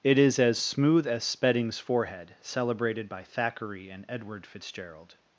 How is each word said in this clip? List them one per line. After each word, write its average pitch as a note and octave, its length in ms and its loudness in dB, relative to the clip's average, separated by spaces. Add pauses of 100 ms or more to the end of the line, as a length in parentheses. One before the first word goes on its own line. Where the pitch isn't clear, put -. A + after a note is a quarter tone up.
It C3 140 6
is C#3 220 6
as A#2+ 180 4
smooth D3+ 480 2
as A#2+ 180 -4
Spedding's A#2+ 540 0
forehead, G2 540 -2 (100)
celebrated A2+ 640 -2
by G2 140 -10
Thackeray G#2 720 -6
and F#2+ 160 -14
Edward G#2+ 380 -10
Fitzgerald. E2+ 720 -16 (220)